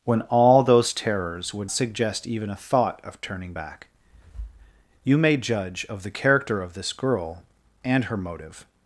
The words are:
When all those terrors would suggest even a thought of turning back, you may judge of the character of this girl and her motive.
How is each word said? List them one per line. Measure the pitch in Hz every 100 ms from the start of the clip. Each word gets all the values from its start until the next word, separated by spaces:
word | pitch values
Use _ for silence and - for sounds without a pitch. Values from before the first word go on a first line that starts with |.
When | - 113
all | - 120 123 131
those | 127 120 113
terrors | - - 101 87 87 -
would | 104 98
suggest | - 123 104 110 98 -
even | 113 104
a | 98
thought | - 131 104 -
of | - -
turning | - 95 90
back, | 87 78 - - _ _ - - - - - - _ _ _
you | 131 143
may | 156 147
judge | 117 110 92 92 -
of | 104
the | 98
character | - 139 139 - 104
of | 90
this | 92 92
girl | - 131 110 82 85 _ _ _ _
and | 127 131
her | 117 107
motive. | 90 80 80 - _ _